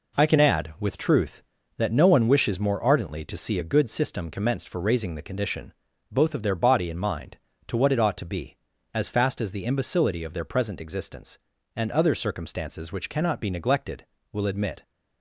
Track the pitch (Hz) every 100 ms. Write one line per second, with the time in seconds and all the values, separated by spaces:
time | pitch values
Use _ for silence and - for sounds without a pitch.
0 | _ - 151 147 147 82 78 76 104 -
1 | - 143 76 - _ _ _ - 110 120
2 | 180 147 113 139 - 92 101 101 120 147
3 | 98 78 78 92 - 95 80 147 139 -
4 | 147 - 85 - 107 117 - 90 95 120
5 | 101 78 - 98 101 - 62 _ _ _
6 | _ 110 156 120 104 90 120 123 87 82
7 | 101 78 67 - _ _ - 117 139 127
8 | 107 - 87 95 71 _ _ _ _ 110
9 | 104 120 131 - 107 98 98 135 127 180
10 | 127 87 80 87 82 127 113 90 80 92
11 | - 64 - - _ _ _ - 110 151
12 | 170 120 107 - 80 - 78 - 82 92
13 | - 147 175 131 104 90 110 139 - 69
14 | _ _ _ 104 101 98 101 69 _ _
15 | _ _